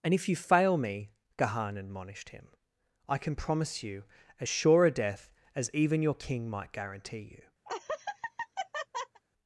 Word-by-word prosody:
"And 170 +1 +3
if 190 - -1
you 185 - +3
fail 180 +2 +6
me," 105 -5 -4 0.3
Gahan 110 -3 0
admonished 95 0 -11
him, - - -20 0.5
"I 140 0 0
can 155 0 -3
promise 155 -1 -2
you 100 -2 -9 0.3
as - - -3
sure 165 +3 +7
a 165 - +6
death 100 -1 -3 0.2
as 125 -4 0
even 155 +1 +3
your 150 -2 +3
king 120 -5 -5
might 100 -2 -7
guarantee 100 +2 -10
you." - - -25
120 Hz, 145 wpm, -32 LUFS, 100-155 Hz, 0.5 s, sure